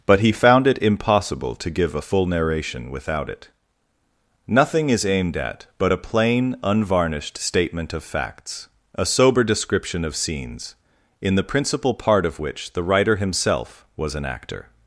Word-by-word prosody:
But 100 0 +6
he 115 -1 +5
found 125 +4 +6
it 130 - +3
impossible 105 -1 +1
to - - -7
give - - -2
a - - -3
full 95 -1 0
narration 80 -7 -3
without 65 0 -6
it. - - -12 1.0
Nothing 150 +2 +3
is 115 -4 +2
aimed 95 -4 0
at - - -7
but 95 0 +2
a 95 - +2
plain 115 +7 +1
unvarnished 90 -7 0
statement 85 -2 -2
of - - -7
facts, - - -7 0.3
a - - -2
sober 130 -1 +5
description 100 -5 -1
of 75 - -7
scenes, 65 -7 -5 0.5
in 95 -1 0
the 95 - +2
principal 140 -2 -1
part 105 -5 +2
of 80 - -5
which - - -8
the 90 - -3
writer 100 +3 +3
himself 95 -3 -2
was 75 -1 -5
an 70 -2 -6
actor. 65 -2 -9
95 Hz, 160 wpm, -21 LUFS, 85-115 Hz, 1.0 s, But